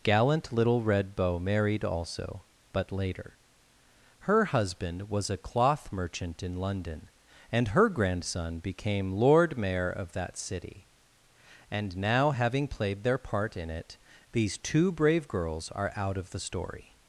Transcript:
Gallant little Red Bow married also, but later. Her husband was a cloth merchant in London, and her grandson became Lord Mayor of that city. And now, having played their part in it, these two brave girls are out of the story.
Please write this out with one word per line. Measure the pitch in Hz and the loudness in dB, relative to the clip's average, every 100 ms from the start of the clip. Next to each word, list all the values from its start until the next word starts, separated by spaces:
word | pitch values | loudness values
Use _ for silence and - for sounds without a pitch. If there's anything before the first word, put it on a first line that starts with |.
Gallant | - 104 127 156 - | 6 6 6 2 0
little | 117 117 120 | 2 4 4
Red | 110 101 98 | 4 2 2
Bow | 101 90 87 | 0 0 2
married | 90 104 104 107 | 0 2 2 0
also, | 98 85 82 - - 92 _ _ _ | -2 -2 -4 -8 -8 -10 _ _ _
but | 95 90 | -2 -2
later. | 95 95 - - _ _ _ _ _ _ _ _ _ | -2 -2 -4 -12 _ _ _ _ _ _ _ _ _
Her | - 220 | 2 2
husband | 208 127 98 - 90 85 104 | 4 2 0 -4 -6 -6 -2
was | 104 95 | -2 -2
a | 98 | -6
cloth | - 120 123 151 - | -4 2 2 2 -4
merchant | 95 87 - 90 80 | -6 -6 -4 -8 -6
in | 92 | -8
London, | 90 95 98 85 76 - _ _ - - | -4 -4 -4 -6 -10 -14 _ _ -20 -2
and | 117 113 | 0 2
her | 110 226 | 4 4
grandson | 165 95 90 - 92 82 82 | 4 0 0 -4 -4 -4 -4
became | 95 87 104 101 95 | -6 -4 -2 -2 -2
Lord | 95 127 156 170 131 | 2 6 6 4 0
Mayor | 95 92 90 | -2 0 -2
of | 87 90 | -4 -8
that | 92 87 - | -6 -8 -8
city. | - 92 - - - _ _ _ _ _ - - - | -8 -8 -8 -16 -20 _ _ _ _ _ -20 -20 -8
And | 104 104 | -6 -4
now, | 87 101 123 143 | -2 0 2 2
having | 123 120 135 139 | 2 0 0 -2
played | - 101 98 | -2 -2 0
their | 117 131 | 0 -2
part | - 104 107 98 | -2 -4 -2 -6
in | 82 | -8
it, | 80 - - _ - _ | -8 -10 -20 _ -20 _
these | 120 104 - | 0 0 -2
two | - 156 185 | 0 2 2
brave | 160 151 165 151 | 4 4 2 0
girls | 98 82 78 - - | -4 -2 -4 -8 -4
are | 101 104 | -4 -2
out | 98 95 | -4 -4
of | 90 | -6
the | 98 | -10
story. | - 92 82 - - _ | -6 -6 -6 -10 -18 _